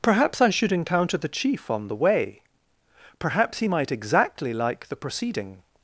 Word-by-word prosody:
Perhaps 240 +5 +3
I 245 - +8
should 205 +2 +2
encounter 175 0 +1
the 155 -3 -5
chief 270 - -2
on 105 -2 -3
the 100 - -5
way? - - +1 0.8
Perhaps 225 +6 +1
he 225 - +1
might 160 -9 0
exactly 115 +2 +1
like 120 +1 -3
the - - -7
proceeding? 105 - -5
175 Hz, 165 wpm, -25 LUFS, -, 0.8 s, I